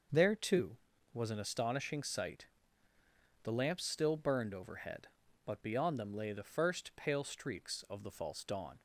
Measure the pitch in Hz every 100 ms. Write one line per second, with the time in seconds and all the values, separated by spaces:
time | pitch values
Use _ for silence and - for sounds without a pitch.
0 | _ 143 190 214 - 175 95 - _ _
1 | _ 120 110 104 101 - 117 135 - 147
2 | - - 90 - - _ _ _ _ _
3 | _ _ _ _ - 117 139 180 - -
4 | 156 156 147 135 107 95 87 87 - -
5 | - _ _ _ - 104 110 117 170 131
6 | 104 101 107 101 - - 170 180 - -
7 | - 143 139 - 143 92 - - - 101
8 | 107 - 80 69 - 98 78 67